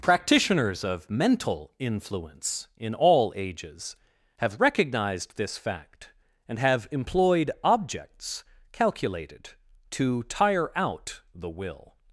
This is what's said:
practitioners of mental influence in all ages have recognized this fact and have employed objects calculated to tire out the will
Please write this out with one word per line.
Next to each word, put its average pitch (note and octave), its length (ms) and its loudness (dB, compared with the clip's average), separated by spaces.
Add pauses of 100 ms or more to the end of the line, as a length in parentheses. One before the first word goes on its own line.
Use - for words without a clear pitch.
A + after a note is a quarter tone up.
practitioners F3 800 4
of F#2 280 -4
mental A2+ 640 0
influence G2 960 -6
in A2+ 200 -6
all D3 400 6
ages F2 600 -10 (420)
have A2+ 240 -2
recognized A#2+ 760 0
this G#2 220 -6
fact - 560 -10 (340)
and A2+ 100 -6
have B2+ 360 2
employed E3+ 580 2 (140)
objects E3+ 800 -2 (260)
calculated F2+ 840 -4 (360)
to B2 320 0
tire G3 540 0
out D3 460 -4 (120)
the F2 140 -8
will E2 480 -10 (160)